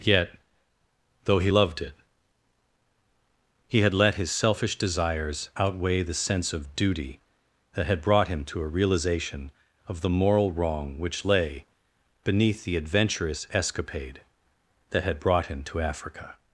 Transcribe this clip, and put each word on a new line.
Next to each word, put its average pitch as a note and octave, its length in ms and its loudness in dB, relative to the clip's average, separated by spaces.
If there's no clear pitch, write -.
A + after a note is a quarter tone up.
Yet, F#2+ 360 2
though G2 140 4
he F#2+ 120 2
loved G2 340 2
it, D2 120 -10
he A#2+ 140 4
had G2+ 120 6
let G2+ 220 4
his F#2 160 -4
selfish - 480 0
desires E2 760 -2
outweigh F#2 480 0
the E2 100 -4
sense F2+ 400 -2
of C#2+ 220 -8
duty D#2 460 -2
that F#2 120 -2
had F#2 160 0
brought G#2 260 4
him D#2 180 -4
to E2+ 160 -6
a D#2 60 -4
realization E2+ 840 0
of F2 140 -8
the F#2+ 80 0
moral G2 440 4
wrong D#2 460 -4
which E2+ 260 -6
lay E2+ 420 0
beneath G#2 400 2
the F2+ 120 -2
adventurous E2 760 0
escapade D2 680 -4
that F#2 120 0
had E2 160 -2
brought F2+ 280 2
him C#2+ 160 -8
to E2 180 -6
Africa. - 540 -8